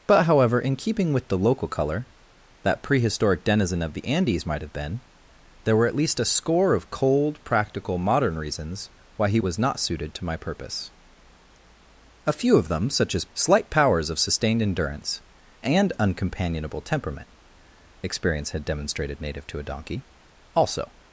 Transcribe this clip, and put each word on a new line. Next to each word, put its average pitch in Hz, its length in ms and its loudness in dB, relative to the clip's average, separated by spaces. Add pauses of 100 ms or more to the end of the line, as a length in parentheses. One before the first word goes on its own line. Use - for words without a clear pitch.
But 185 180 6
however 127 340 6
in 131 160 0
keeping 190 380 -2
with 127 140 0
the 95 100 2
local 107 300 2
color 80 400 -2 (560)
that - 200 0
prehistoric 113 600 2
denizen 95 380 2
of 80 120 -4
the - 120 -10
Andes 131 400 0
might 76 160 -4
have 76 120 -12
been, 76 280 -6 (640)
there 110 120 4
were 117 120 4
at - 80 -2
least 147 240 0
a 117 60 0
score 170 480 2
of 92 160 -2
cold, 143 540 0
practical, 104 540 -2
modern 98 400 0
reasons 78 520 -8 (260)
why 104 140 2
he 110 100 2
was 95 200 -2
not 127 200 0
suited 80 340 -4
to - 120 -10
my 82 120 -2
purpose. - 540 -10 (1400)
A 151 60 2
few 240 240 4
of 92 100 4
them, 85 220 0
such - 260 0
as 85 160 -2
slight - 380 2
powers 98 400 2
of 80 80 -4
sustained 113 440 0
endurance, 80 600 -4 (400)
and 160 360 2
uncompanionable 82 840 -2
temperament, 78 460 -6 (720)
experience 80 480 -2
had 76 140 -6
demonstrated 73 560 -6
native 71 280 -8
to 78 100 -10
a 71 60 -8
donkey, 71 400 -10 (500)
also. - 380 -2 (200)